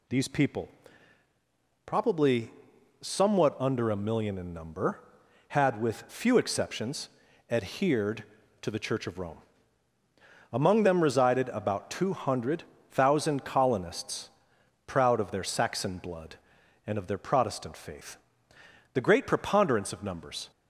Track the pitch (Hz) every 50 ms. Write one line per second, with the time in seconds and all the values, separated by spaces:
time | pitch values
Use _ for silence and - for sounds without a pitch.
0 | _ _ 120 131 123 - - - 143 131 - 101 82 - - _ _ - - _
1 | - _ _ _ _ _ _ _ _ _ _ _ _ _ _ _ _ - 165 190
2 | - 240 190 160 147 139 127 120 113 - - - - - _ _ _ _ _ _
3 | - - - - 185 208 208 185 160 139 - - 127 135 135 120 117 113 104 101
4 | 101 107 113 113 110 104 98 92 90 90 85 82 80 82 78 90 113 175 202 -
5 | - - - _ _ _ _ _ _ _ - 147 139 135 120 104 117 117 104 -
6 | - - - - - 233 254 196 - - - - 92 - - - 117 117 143 -
7 | - - _ _ _ _ _ _ _ _ 120 117 101 92 - - 196 185 135 113
8 | 101 104 113 107 - - - - _ _ _ _ - 123 104 107 - - 117 107
9 | - 107 87 92 90 85 76 - - _ _ _ _ _ _ _ _ _ _ _
10 | _ _ _ _ - - - - - _ - 117 147 175 208 226 208 196 180 180
11 | 165 147 117 135 127 123 127 127 127 123 92 107 101 107 98 98 - - - -
12 | 185 196 175 - - 143 131 127 113 127 165 165 - - _ _ _ _ - -
13 | 131 135 147 156 - 165 147 135 - - - 135 135 127 120 98 90 85 - -
14 | - - - - - - _ _ _ _ _ _ _ _ _ _ _ - - 143
15 | 131 123 120 110 104 90 104 95 90 - - - 117 113 - - - 101 92 90
16 | 87 90 85 80 80 78 - - _ _ _ _ _ _ _ _ _ 107 104 107
17 | 92 87 101 95 - - 151 135 117 101 - - - 82 80 - - - 78 -
18 | - - - - _ _ _ _ _ _ _ - - - - - _ _ _ 135
19 | 110 151 202 269 - - 160 - - - - 208 202 151 123 104 98 - - 90
20 | 101 101 90 85 76 73 - - - - _ _ _